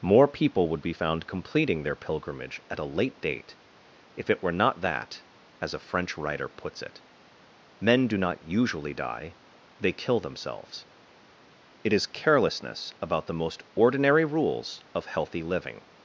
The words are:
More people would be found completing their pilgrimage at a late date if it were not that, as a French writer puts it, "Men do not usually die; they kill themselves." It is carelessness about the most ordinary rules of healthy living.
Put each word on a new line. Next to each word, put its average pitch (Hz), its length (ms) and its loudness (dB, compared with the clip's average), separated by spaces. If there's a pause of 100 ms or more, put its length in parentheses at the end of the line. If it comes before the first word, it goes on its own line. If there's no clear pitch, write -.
More 110 260 8
people 139 400 2
would 78 140 -2
be 85 120 -4
found 82 360 -2
completing 92 560 -2
their 71 140 -4
pilgrimage 67 640 -8 (100)
at 80 80 -6
a 78 60 -4
late 85 360 -2
date 67 360 -6 (580)
if - 160 -6
it 104 100 2
were 87 120 0
not 92 280 2
that, 76 420 -4 (380)
as 76 140 -4
a 73 40 -8
French - 380 -4
writer 73 300 -4
puts - 340 -12
it, - 220 -14 (760)
"Men 123 260 6
do 107 100 0
not 90 240 0
usually 80 520 0
die; 62 420 -8 (460)
they 95 120 2
kill 120 280 0
themselves." 65 680 -10 (960)
It 107 100 2
is 98 140 4
carelessness - 960 0
about 80 240 -2
the 82 140 -4
most 82 240 -4 (100)
ordinary 139 500 6
rules 120 680 -2
of 87 120 -2
healthy 82 360 -4
living. 80 440 -4 (180)